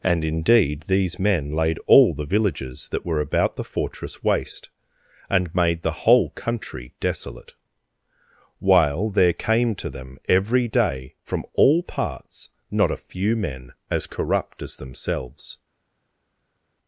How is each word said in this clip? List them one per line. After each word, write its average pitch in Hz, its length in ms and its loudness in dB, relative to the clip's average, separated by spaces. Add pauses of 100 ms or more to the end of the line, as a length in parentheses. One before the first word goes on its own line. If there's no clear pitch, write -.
And 85 220 0
indeed 80 580 2
these 95 360 0
men 82 340 0
laid 80 340 0
all 113 260 8
the 73 120 -4
villages 76 680 -2
that - 140 -4
were 78 160 0
about 85 340 0
the 120 80 -6
fortress - 600 -6
waste, 95 460 -2 (600)
and 90 260 -2
made 85 280 0
the - 220 -6
whole 110 260 4
country 69 680 -8
desolate; - 540 -6 (1040)
while 90 500 4
there 92 240 4
came 117 420 0
to - 140 -8
them 65 280 -10 (100)
every 107 400 2
day, 80 540 -2
from - 320 -4
all 143 300 4
parts, - 680 -6 (220)
not 101 200 2
a 69 60 -2
few 101 380 -2
men 65 380 -6 (180)
as 82 160 -2
corrupt 87 560 -4
as 69 140 -8
themselves. 67 840 -8 (1300)